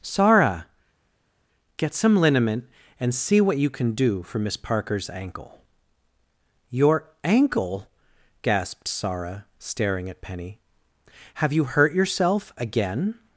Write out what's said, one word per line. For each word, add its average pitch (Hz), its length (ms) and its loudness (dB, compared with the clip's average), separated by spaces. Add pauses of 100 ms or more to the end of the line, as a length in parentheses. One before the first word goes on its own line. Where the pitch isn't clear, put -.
"Sara, 180 600 4 (1120)
get 151 180 -4
some 220 220 4
liniment 127 520 2 (320)
and 123 140 -2
see 208 260 2
what 190 180 2
you 143 120 0
can 120 220 -2
do 110 320 0
for - 160 -6
Miss 104 160 -4
Parker's 104 520 -4
ankle." - 540 -12 (1040)
"Your 143 400 2 (140)
ankle?" 113 640 0 (560)
gasped 101 460 -2
Sara, 92 580 -8 (140)
staring 95 500 -4
at - 120 -16
Penny. 90 360 -12 (760)
"Have 147 180 -2
you 156 120 0
hurt 147 300 2
yourself 185 640 0
again?" 117 600 -2 (180)